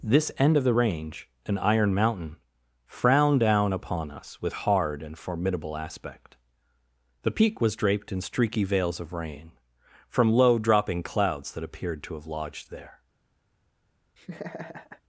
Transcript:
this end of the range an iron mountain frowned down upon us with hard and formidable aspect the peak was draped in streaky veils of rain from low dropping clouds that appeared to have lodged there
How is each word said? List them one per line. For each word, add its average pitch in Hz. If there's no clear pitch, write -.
this 117
end 151
of 135
the 127
range 87
an 98
iron 104
mountain 95
frowned 143
down 104
upon 82
us -
with -
hard 80
and 78
formidable 82
aspect -
the 110
peak 214
was 110
draped 101
in 92
streaky 107
veils 92
of 85
rain 80
from 113
low 123
dropping 104
clouds 85
that 82
appeared 80
to 82
have 78
lodged 78
there -